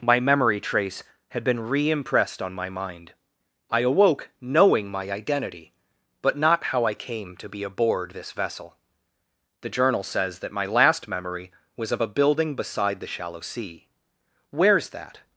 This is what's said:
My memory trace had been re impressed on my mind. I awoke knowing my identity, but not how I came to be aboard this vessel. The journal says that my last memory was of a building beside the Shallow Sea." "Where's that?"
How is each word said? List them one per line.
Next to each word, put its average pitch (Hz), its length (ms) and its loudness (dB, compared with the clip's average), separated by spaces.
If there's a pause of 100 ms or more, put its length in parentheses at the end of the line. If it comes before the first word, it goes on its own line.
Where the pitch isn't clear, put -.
My 120 180 6
memory 127 400 4
trace 101 440 -2 (260)
had 117 140 -6
been 120 160 0
re 139 300 -2
impressed 135 520 0
on 92 120 -6
my 92 160 -6
mind. 92 440 -10 (560)
I 117 100 2
awoke 151 500 4 (100)
knowing 131 480 4
my 95 220 -6
identity, 104 640 -4 (480)
but 135 160 0
not 160 260 2
how 123 200 0
I 107 100 2
came 104 440 -8
to 107 100 -12
be 101 140 -8
aboard 98 500 0
this 87 220 -12
vessel. 87 440 -6 (880)
The 117 80 -8
journal 120 340 2
says 95 360 -4
that 95 120 -8
my 101 140 -4
last 123 420 4
memory 90 440 -6 (260)
was 113 140 -4
of 117 120 0
a 113 60 2
building 143 480 2
beside 101 440 -2
the 95 80 -10
Shallow 85 340 -8
Sea." 85 460 -10 (640)
"Where's 175 380 2
that?" 85 320 -14 (160)